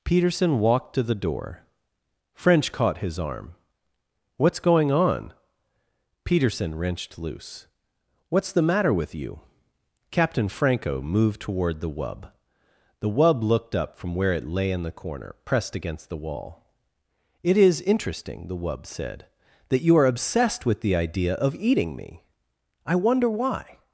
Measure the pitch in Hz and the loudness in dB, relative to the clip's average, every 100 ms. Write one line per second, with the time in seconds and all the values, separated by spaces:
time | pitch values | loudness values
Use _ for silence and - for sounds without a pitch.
0 | - 175 175 - 180 127 107 123 - - | 2 2 2 2 2 4 2 2 -2 -4
1 | 117 107 90 64 50 - _ _ _ _ | -2 -2 -2 -4 -8 -14 _ _ _ _
2 | _ _ _ _ 180 170 - - 113 78 | _ _ _ _ 4 4 2 0 0 0
3 | 92 82 76 58 50 87 _ _ _ _ | -6 -4 -6 -6 -12 -20 _ _ _ _
4 | _ _ _ - 156 - 180 165 147 139 | _ _ _ 0 0 2 2 4 4 2
5 | 180 64 53 - _ _ _ _ _ _ | 2 -2 -8 -18 _ _ _ _ _ _
6 | _ _ - 175 127 - 87 78 90 87 | _ _ 0 2 2 0 -4 -2 -4 -4
7 | - - 80 - - - _ _ _ _ | -10 -8 -8 -8 -14 -20 _ _ _ _
8 | _ _ _ 175 - 180 160 190 190 92 | _ _ _ -2 0 0 2 2 2 0
9 | 76 78 64 50 _ _ _ _ _ _ | -2 -6 -10 -12 _ _ _ _ _ _
10 | _ - 165 - 101 - 139 123 - 67 | _ 0 0 0 -2 0 0 0 -2 -4
11 | 71 101 110 104 - 92 87 78 82 73 | 0 2 2 0 -6 -2 -2 -2 -6 -6
12 | 62 - - _ _ _ _ _ _ _ | -8 -8 -16 _ _ _ _ _ _ _
13 | 107 107 165 135 107 113 - 95 76 - | -2 4 4 4 2 0 0 -4 -4 -6
14 | 90 87 95 85 64 90 95 92 85 - | -6 0 0 0 -2 -2 -2 -2 -6 -8
15 | 87 71 50 - - 123 - 92 85 78 | -10 -10 -12 -16 -2 -2 -2 -8 -8 -8
16 | - 80 78 71 50 82 _ _ _ _ | -10 -8 -8 -8 -10 -18 _ _ _ _
17 | _ _ _ _ 170 190 190 156 - 220 | _ _ _ _ 0 6 6 4 0 0
18 | - 82 - 64 85 90 85 65 71 - | 0 -6 -10 -12 -8 -4 -4 -6 -10 -8
19 | 65 50 - _ _ _ _ 131 165 165 | -8 -10 -18 _ _ _ _ 0 6 6
20 | 131 123 - 226 - - 120 107 107 87 | 6 2 -2 0 0 0 -2 0 2 2
21 | 85 92 87 92 139 151 214 247 85 64 | 0 0 0 0 -2 0 0 2 0 -6
22 | 50 - _ _ _ _ _ _ - 180 | -14 -18 _ _ _ _ _ _ -2 0
23 | 208 262 240 214 262 - - - _ | 2 2 0 0 -4 -4 -8 -20 _